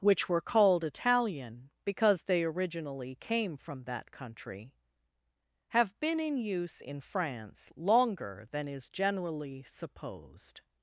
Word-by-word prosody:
which 200 0 +5
were 170 -2 +2
called 195 -7 +6
Italian 150 - 0 0.2
because 200 -2 +4
they 180 -3 +2
originally 160 -7 -4
came 220 - -1
from 140 -2 -10
that 125 -2 -7
country, 115 -2 -11 0.9
have 230 -4 +3
been 320 +1 +1
in 305 -3 -1
use 185 -8 -3
in 140 +2 -8
France 135 - -5
longer 185 - +2
than 150 0 -3
is 140 -3 -9
generally 170 -8 -2
supposed. 135 - -11
170 Hz, 120 wpm, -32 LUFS, 135-200 Hz, 0.9 s, called